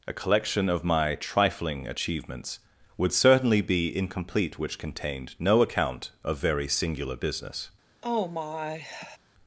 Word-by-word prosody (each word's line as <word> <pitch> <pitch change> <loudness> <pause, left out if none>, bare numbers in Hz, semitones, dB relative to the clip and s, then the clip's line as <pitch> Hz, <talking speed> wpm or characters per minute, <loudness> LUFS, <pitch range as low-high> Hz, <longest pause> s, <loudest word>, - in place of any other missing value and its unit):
A - - -5
collection 105 -2 +1
of 85 -1 0
my 80 -3 +2
trifling 70 -1 0
achievements 70 -7 -5 0.4
would 90 - +1
certainly 130 -5 +7
be 90 -3 0
incomplete 90 -1 -2
which - - -4
contained 65 -3 -7
no - - +6
account 65 -1 -2
of - - -2
very 70 -1 0
singular 70 -4 -1
business. 65 - -5
85 Hz, 115 wpm, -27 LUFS, 70-95 Hz, 0.4 s, certainly